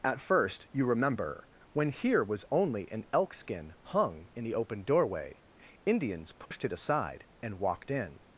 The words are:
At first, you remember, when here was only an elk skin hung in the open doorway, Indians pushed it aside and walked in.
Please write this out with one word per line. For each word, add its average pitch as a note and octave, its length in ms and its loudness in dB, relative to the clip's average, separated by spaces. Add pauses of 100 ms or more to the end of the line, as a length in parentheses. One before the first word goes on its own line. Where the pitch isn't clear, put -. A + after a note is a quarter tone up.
At C3 160 2
first, C3+ 520 2
you C3+ 160 2
remember, A#2 600 0 (260)
when D3+ 180 2
here A3+ 320 2
was G#2 260 -2
only C#3 420 2
an A2 220 -4
elk F3+ 220 2
skin D#2+ 460 -8
hung G2 520 -2
in A#2 120 -8
the A2+ 120 -4
open A2 300 -4
doorway, F#2+ 580 0 (420)
Indians A#2+ 460 0
pushed - 320 -12
it B2+ 80 -2
aside F2+ 560 -2 (160)
and G#2 160 -6
walked F#2+ 320 -2
in. F#2+ 300 -4 (160)